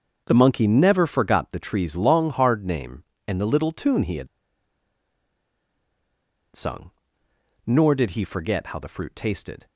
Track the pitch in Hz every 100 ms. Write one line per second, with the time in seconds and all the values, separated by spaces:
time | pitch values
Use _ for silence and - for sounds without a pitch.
0 | _ _ - 120 131 - 107 113 185 185
1 | 170 - 107 95 - 90 - 104 85 82
2 | 110 165 160 123 127 110 95 80 62 67
3 | _ _ - 92 104 147 156 - 285 240
4 | 85 78 65 _ _ _ _ _ _ _
5 | _ _ _ _ _ _ _ _ _ _
6 | _ _ _ _ _ - - - - _
7 | _ _ _ _ _ _ - 131 156 139
8 | 113 98 98 95 82 95 - 80 73 -
9 | 80 - 113 98 - 58 _